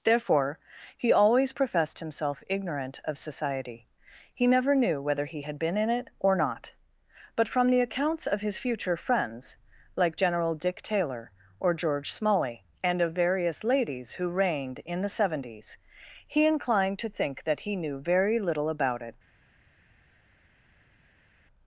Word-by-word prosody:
Therefore 160 - +3 0.4
he 240 - +4
always 255 +6 +5
professed 185 - 0
himself 150 -2 -3
ignorant 155 -9 -4
of 150 -2 -3
society; 135 -6 -3 0.5
he 245 - +2
never 255 +3 +5
knew 235 - +2
whether 145 +1 -1
he 150 -1 -8
had 150 0 -8
been 165 +4 -1
in 215 +2 +1
it 245 +2 -1
or 195 0 +4
not, - - -2 0.6
but 230 -2 +2
from 250 -1 +3
the 250 0 +5
accounts 285 +7 -1
of 205 - 0
his 210 -2 -1
future 225 -8 -1
friends, 135 - -2 0.4
like 170 -3 +2
General 170 -2 +1
Dick 180 +4 -3
Taylor 135 - -2 0.3
or 180 - +2
George 150 -4 0
Smalley, 130 - 0 0.2
and 180 0 +2
of 170 -1 +1
various 175 0 0
ladies 225 - 0
who 180 0 -3
reigned 165 -8 -1
in 175 +2 -5
the 200 +1 +1
seventies, 135 - -2 0.5
he 300 0 +3
inclined 225 -11 +2
to 225 - -2
think 145 -9 -4
that 155 -2 0
he 205 - -4
knew 155 -7 -4
very 185 +9 +2
little 160 -7 -1
about 135 -6 -1
it. 115 -1 -11
175 Hz, 150 wpm, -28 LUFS, 145-215 Hz, 0.6 s, always